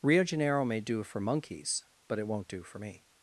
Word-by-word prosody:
Rio 160 +7 +8
Janeiro 145 -5 +3
may 115 -2 0
do 110 0 -2
for 100 - -7
monkeys, 140 +9 -1 0.2
but 110 - -2
it 105 - -2
won't 105 -3 -3
do 95 -3 -9
for 95 - -14
me. 105 -2 -11
110 Hz, 225 wpm, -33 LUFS, 105-145 Hz, 0.2 s, Rio